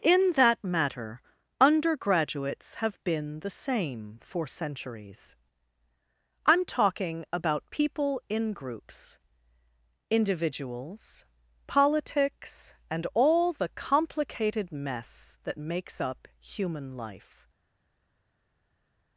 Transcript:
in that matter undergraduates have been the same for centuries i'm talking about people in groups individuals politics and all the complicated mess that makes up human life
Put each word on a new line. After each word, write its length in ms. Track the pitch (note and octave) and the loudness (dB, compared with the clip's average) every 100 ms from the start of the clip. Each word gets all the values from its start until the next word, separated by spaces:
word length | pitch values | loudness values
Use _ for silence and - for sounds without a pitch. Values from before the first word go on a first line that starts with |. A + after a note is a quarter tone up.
in 300 | - F#4 F#4+ | 4 4 4
that 240 | D4 A#3+ A#3 | 4 4 4
matter 580 | F#3 F3 C#3+ - A2 B2 _ _ _ _ | 0 0 0 -2 -8 -10 _ _ _ _
undergraduates 1160 | C#4 D#4 E4 D4+ G#3 F3 D3+ C#3+ C#3 - - | 6 6 2 0 2 4 2 -2 -4 -4 -10
have 220 | - A3 - | -4 -4 -2
been 380 | - D#3+ D3+ D3+ | -2 -2 -2 -6
the 100 | G3 | -6
same 680 | - - A#3+ D#3+ A#2 G#2+ A2+ | -6 -2 0 0 -4 -8 -14
for 280 | - F3 D3+ | -6 -4 -4
centuries 880 | - D3+ C#3 C3 A2+ G#2 - - - _ _ _ _ _ _ _ _ _ _ - | -4 -4 -4 -8 -10 -12 -14 -16 -18 _ _ _ _ _ _ _ _ _ _ 4
i'm 180 | F4 | 4
talking 580 | F4+ - G3+ - F3 E3 - | 2 4 2 2 -4 -4 -4
about 380 | F3 D#3+ D3+ _ | -2 0 0 _
people 500 | - D4 - C#4+ C#4 _ | 0 0 2 0 -2 _
in 260 | A3 A3 | -2 -2
groups 680 | G3+ C3 A#2 - - - - _ _ _ _ _ _ _ _ _ | -4 -6 -8 -10 -12 -12 -16 _ _ _ _ _ _ _ _ _
individuals 1160 | A3+ G3+ E3+ D#3+ C#3+ C3+ A#2+ C#3+ G#3+ - - - _ _ _ - | 2 2 0 0 -2 -6 -6 -8 -12 -14 -16 -18 _ _ _ 0
politics 1040 | C#4+ C#4+ D4+ - D4 C#4+ _ - - - - _ | 4 4 4 0 0 0 _ -14 -12 -14 -16 _
and 160 | E3 E3 | -4 -2
all 400 | A3 C#4+ E4+ F4 | 4 4 6 2
the 160 | D#4+ C4+ | 0 -4
complicated 1040 | - - C#4+ D#4+ - D4 - G#3+ A3 F#3 | -4 2 2 2 -2 -4 -2 -2 -2 -4
mess 640 | D3 C#3+ A#2+ - - - - | -4 -4 -4 -6 -14 -16 -10
that 160 | - - | -8 -6
makes 440 | D3+ F3 - - | -4 -4 -6 -4
up 280 | C#3 - - _ | -4 -4 -14 _
human 560 | - - F3+ D#3 C3+ B2+ | -12 -4 -2 -2 -6 -8
life 500 | A2 G2 - _ _ _ _ _ _ _ _ _ _ _ _ _ _ _ _ _ _ | -8 -10 -18 _ _ _ _ _ _ _ _ _ _ _ _ _ _ _ _ _ _